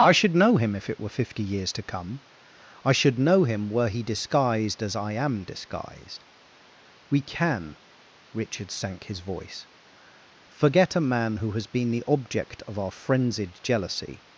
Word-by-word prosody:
"I 180 - +10
should 185 0 +5
know 210 +5 +7
him 110 - +1
if 100 -1 -8
it - - -4
were 105 - -6
fifty 115 0 -4
years 100 -1 -2
to 110 - -6
come; 95 +9 -9 0.6
I 135 - +4
should 135 -1 +5
know 180 +7 +6
him 105 -5 -1
were 120 +2 +2
he 115 +2 -3
disguised 110 -1 0
as 105 -3 -2
I 105 +1 -3
am 115 -4 -1
disguised. - - -11 0.9
We 140 0 +4
can," 130 - -2 0.6
Richard - - -6
sank 95 -1 -6
his 105 -3 -8
voice, 95 0 -10 0.8
"forget 175 +6 +4
a 175 - +3
man 120 -6 +1
who 110 0 -3
has 110 -1 -4
been 120 -1 -1
the 120 +1 -2
object 135 -5 -1
of 105 - -9
our 95 -2 -3
frenzied 115 -9 -1
jealousy." - - -2
115 Hz, 165 wpm, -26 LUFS, 105-135 Hz, 0.9 s, I